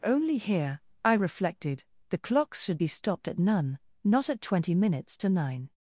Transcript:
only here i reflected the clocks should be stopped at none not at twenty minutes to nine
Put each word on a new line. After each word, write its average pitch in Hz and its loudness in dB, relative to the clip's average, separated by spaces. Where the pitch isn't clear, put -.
only 294 2
here 160 -2
i 226 6
reflected 175 -2
the 165 -2
clocks - 0
should 170 -2
be 165 0
stopped - -2
at - -4
none 170 0
not 233 2
at 262 -4
twenty 175 0
minutes 180 0
to 202 -2
nine 139 -2